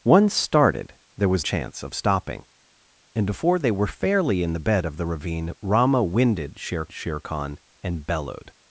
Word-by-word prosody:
Once 200 +3 +7
started, 150 -3 +3 0.2
there 100 -1 +2
was 90 -4 +1
chance - - -3
of - - -10
stopping, - - -1 0.7
and 110 -3 0
before 170 - +1
they 130 -8 +2
were 105 0 0
fairly 170 - +1
in 85 -1 -1
the 85 - -3
bed 95 +1 +2
of 80 -2 -5
the 85 - -4
ravine 85 0 -4
Rama 120 +6 +4
winded 100 - +1
Shere 80 -3 -5
Shere 75 -2 -6
Khan 75 -2 -7 0.2
and 85 -4 -5
bellowed. 75 -4 -5
95 Hz, 170 wpm, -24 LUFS, 80-120 Hz, 0.7 s, Once